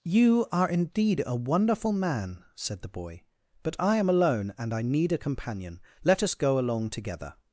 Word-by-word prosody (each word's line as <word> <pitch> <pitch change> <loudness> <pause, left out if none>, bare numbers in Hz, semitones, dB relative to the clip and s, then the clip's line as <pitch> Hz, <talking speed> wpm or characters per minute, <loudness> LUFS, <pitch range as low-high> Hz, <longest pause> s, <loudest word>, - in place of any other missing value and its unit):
"You 235 +6 +5
are 180 +1 +3
indeed 175 +4 +1
a 125 - -3
wonderful 190 - +1
man," 115 - -3
said 105 -3 -6
the - - -10
boy; 85 -2 -12 0.4
"but 160 +1 -5
I 205 +5 +2
am 200 -3 +2
alone 145 - +2
and 115 -1 -5
I 110 - -2
need 150 +9 0
a 170 - +2
companion. 100 - -7 0.2
Let 190 +3 +5
us 200 - +1
go 135 -4 +2
along 115 -3 -1
together." - - -9
155 Hz, 185 wpm, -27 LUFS, 110-185 Hz, 0.4 s, You